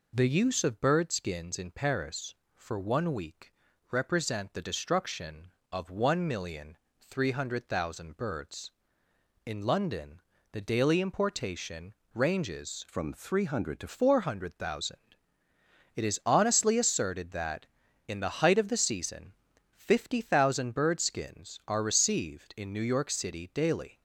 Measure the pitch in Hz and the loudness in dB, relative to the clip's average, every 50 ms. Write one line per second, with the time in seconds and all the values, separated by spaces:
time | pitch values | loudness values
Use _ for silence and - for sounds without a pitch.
0 | _ _ - 117 127 127 135 180 233 262 247 - - - 117 _ - 135 147 160 | _ _ 2 2 4 4 4 4 4 4 2 2 0 0 0 _ 4 4 4 4
1 | 170 - - - - 107 90 85 85 87 90 - 90 87 - - 139 143 135 98 | 2 0 -4 -4 -2 -4 -4 -4 -6 -6 -6 -6 -8 -10 -6 -4 -2 0 0 -2
2 | 76 - - - - - - _ _ _ _ _ - - 113 101 95 104 120 147 | -4 -6 -10 -10 -12 -12 -16 _ _ _ _ _ -8 -6 -6 -4 -2 0 0 0
3 | 170 170 143 107 85 78 - _ - _ _ _ _ _ _ _ _ _ - 123 | 0 0 -2 -4 -6 -8 -10 _ -20 _ _ _ _ _ _ _ _ _ -2 -2
4 | 131 - 175 170 151 - 123 104 98 95 _ 98 85 92 92 - - - 165 185 | 0 0 0 0 0 0 -4 -4 -4 -6 _ -8 -6 -4 -4 -6 -2 0 0 0
5 | - - - - 87 78 78 76 85 92 _ _ _ _ - 92 87 - 90 101 | 0 -4 -8 -8 -8 -10 -12 -14 -18 -20 _ _ _ _ -8 -8 -8 -6 -2 2
6 | 117 135 165 180 175 165 127 101 90 87 82 73 73 80 78 _ _ _ _ _ | 2 2 4 2 0 -2 -2 -2 -4 -6 -8 -10 -12 -14 -18 _ _ _ _ _
7 | _ _ - 131 131 135 123 135 139 123 120 120 - _ 110 92 85 85 82 - | _ _ -2 0 0 0 0 -2 -4 -2 -4 -4 -4 _ -2 -2 -2 -2 -6 -10
8 | 82 82 80 - 120 107 87 76 71 _ - - - - _ _ _ _ _ _ | -12 -14 -8 -6 -6 -4 -4 -6 -8 _ -12 -14 -14 -14 _ _ _ _ _ _
9 | _ _ _ _ _ _ _ _ _ 117 107 104 101 110 151 196 208 170 110 82 | _ _ _ _ _ _ _ _ _ -8 -6 -2 0 2 2 2 2 0 -2 -4
10 | 73 73 76 85 _ _ _ _ _ _ - 110 101 - 113 120 131 147 165 175 | -8 -10 -16 -20 _ _ _ _ _ _ -10 -8 -2 0 2 4 4 4 4 4
11 | 190 190 - - 202 202 - - - 98 90 - - - 85 82 85 95 - _ | 2 0 0 0 -2 0 0 -4 -4 -4 -4 -6 -8 -10 -10 -10 -12 -14 -18 _
12 | _ _ _ 110 127 160 190 190 151 104 82 71 73 - - - - - - 95 | _ _ _ 2 2 4 4 2 0 -2 -4 -8 -8 -10 -10 -12 -12 -6 -4 -4
13 | 80 76 69 - - - 185 196 208 147 143 120 85 76 69 - - - - - | -2 -2 -4 -8 -6 0 0 2 2 2 0 -2 -2 -2 -4 -6 -8 -12 -2 2
14 | 247 269 277 254 185 156 110 98 92 87 - _ 95 80 76 73 - - - _ | 4 6 6 4 2 -2 -6 -6 -8 -8 -8 _ -6 -6 -6 -6 -8 -10 -10 _
15 | _ _ _ _ _ _ _ _ _ _ _ _ _ _ _ _ _ _ _ - | _ _ _ _ _ _ _ _ _ _ _ _ _ _ _ _ _ _ _ -2
16 | 110 107 98 - _ 113 131 170 208 233 220 - - 220 226 240 233 - - - | -2 -2 -2 0 _ 6 6 6 6 6 4 4 4 4 4 4 2 2 2 2
17 | 113 95 90 90 90 85 - 85 82 80 78 - - _ _ _ _ _ _ _ | -2 -2 -2 -6 -8 -6 -4 -4 -4 -2 -4 -8 -10 _ _ _ _ _ _ _
18 | _ - 104 101 98 92 - - 156 170 196 220 214 202 240 220 - - 113 90 | _ -8 -6 -4 -4 -4 0 4 4 6 6 4 2 0 0 0 0 0 0 -2
19 | 82 - - 82 - - - _ _ _ _ _ _ _ _ _ - - - 233 | -4 -8 -8 -10 -14 -16 -20 _ _ _ _ _ _ _ _ _ 2 2 2 2
20 | - - 254 240 226 - - 147 135 139 135 143 127 123 117 135 143 160 175 - | 4 -2 -4 -4 0 4 6 6 6 6 4 0 -4 -2 0 2 2 2 2 0
21 | - - - - 76 67 - - 92 - - - _ - 107 107 107 110 - - | -2 -4 -2 -4 -8 -8 -12 -16 -18 -18 -18 -18 _ -2 -2 0 0 2 2 4
22 | - - 214 175 92 78 71 - - _ - - 101 98 101 107 113 117 127 131 | 4 4 2 0 -2 -4 -8 -12 -18 _ -10 -8 -8 -4 -4 -2 0 0 0 0
23 | 147 - - - - 92 85 82 85 - _ 143 156 165 147 90 71 60 - _ | 0 -2 -4 -4 -4 -6 -6 -6 -10 -6 _ 0 2 2 0 0 -4 -10 -14 _